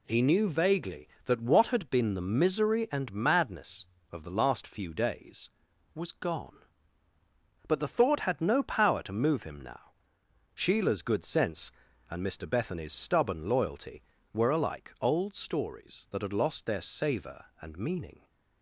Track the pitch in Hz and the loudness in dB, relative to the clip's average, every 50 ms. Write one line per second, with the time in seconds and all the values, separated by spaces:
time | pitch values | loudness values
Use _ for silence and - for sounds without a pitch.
0 | _ - 117 117 123 135 165 202 220 190 143 151 170 196 196 185 120 98 82 73 | _ 2 2 4 4 6 4 4 2 2 2 2 2 4 2 2 0 -6 -8 -8
1 | 71 - - _ _ - 123 117 117 117 147 202 226 - 254 226 170 - - 123 | -12 -18 -20 _ _ 0 0 0 4 6 6 6 6 6 0 -2 0 2 2 2
2 | 117 107 98 92 90 92 107 127 170 185 185 220 214 214 220 226 226 - - 139 | 4 4 2 0 0 0 2 4 2 2 2 2 2 2 2 0 -2 -2 -2 -4
3 | 139 123 98 104 117 143 165 180 156 113 95 76 - - - - - _ _ _ | -4 -4 -4 -2 0 2 2 2 2 0 -4 -12 -12 -14 -14 -16 -16 _ _ _
4 | _ _ - 82 78 87 90 107 123 139 123 - - - - - 98 85 80 82 | _ _ -14 -12 -10 -4 0 2 2 2 2 0 -4 -12 -8 -8 -8 -6 -2 -2
5 | 117 117 87 - - - - - - - _ _ _ _ _ _ _ _ _ 156 | -2 -2 -2 -6 -14 -18 -16 -16 -16 -16 _ _ _ _ _ _ _ _ _ -10
6 | 170 - - _ - 175 170 131 71 - - - - _ _ _ _ _ _ _ | -10 -10 -10 _ -4 -4 -4 -4 -6 -12 -18 -20 -20 _ _ _ _ _ _ _
7 | _ _ _ _ _ _ _ _ _ _ _ _ _ - 233 131 143 - - - | _ _ _ _ _ _ _ _ _ _ _ _ _ 0 0 0 0 -4 2 4
8 | 240 269 302 - - 196 - - 160 185 233 285 262 - - - 214 190 127 90 | 4 4 4 2 0 -2 -2 0 2 2 2 2 2 0 2 2 4 4 4 2
9 | - - 98 107 131 160 151 117 - 82 73 71 65 64 57 - - - _ _ | -2 -4 -2 0 2 2 2 0 -2 -8 -12 -10 -12 -12 -14 -14 -18 -20 _ _
10 | _ _ _ _ _ _ _ _ _ _ _ - - - 202 220 196 147 107 92 | _ _ _ _ _ _ _ _ _ _ _ -2 0 2 2 4 4 2 0 0
11 | - 117 110 95 - - - 160 135 85 80 - - - _ - _ _ _ _ | 0 0 0 0 0 0 2 2 2 2 0 -4 -6 -6 _ -14 _ _ _ _
12 | _ _ 85 87 92 98 - - - 80 - 120 113 - 92 82 80 80 - - | _ _ -6 -4 -2 -4 -4 -4 -4 -2 0 -2 0 -2 -6 -6 -6 -4 -4 -4
13 | - - 180 165 135 101 87 80 76 95 120 131 107 80 71 - - - - - | -2 2 2 2 2 2 -2 -4 -2 0 2 2 2 0 -4 -10 -12 -14 -14 -16
14 | _ _ _ _ _ _ - 107 113 123 151 165 143 87 - - _ - - _ | _ _ _ _ _ _ -2 0 2 2 2 2 0 -2 -4 -6 _ -20 -10 _
15 | 113 120 151 170 190 208 - - - - - 151 110 80 67 55 - - - - | 0 2 2 2 0 -4 -6 -8 -4 -2 -2 -2 -2 -2 -6 -12 -14 -14 -16 -16
16 | - _ - 98 104 95 101 101 127 156 - - - - 107 95 - - - - | -12 _ -4 -4 -4 -2 0 0 0 0 0 -4 -2 -2 -2 -2 -2 -4 -2 0
17 | - 151 135 98 - 67 67 - - - _ _ - 80 78 82 104 147 185 175 | 0 0 0 -2 -4 -10 -14 -14 -20 -20 _ _ -14 -12 -8 -6 -4 -4 -4 -4
18 | 104 - - - _ _ _ _ _ _ _ _ | -6 -10 -16 -20 _ _ _ _ _ _ _ _